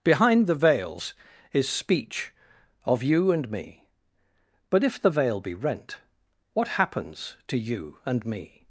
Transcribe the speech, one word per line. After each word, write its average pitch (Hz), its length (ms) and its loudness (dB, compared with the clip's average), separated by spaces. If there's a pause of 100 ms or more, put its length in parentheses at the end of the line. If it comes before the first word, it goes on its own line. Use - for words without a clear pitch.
Behind 214 440 4
the 170 80 2
veils 123 580 0 (400)
is 135 160 2
speech - 640 -4 (520)
of 123 180 2
you 165 280 2
and 147 200 -2
me. - 360 -10 (840)
But 190 120 4
if 269 160 -2
the 190 120 4
veil 127 300 0
be 92 120 -8
rent, 113 440 -6 (560)
what - 160 -2
happens - 680 -4 (100)
to 139 100 -4
you 110 460 -6
and 123 220 -2
me 104 340 -8 (100)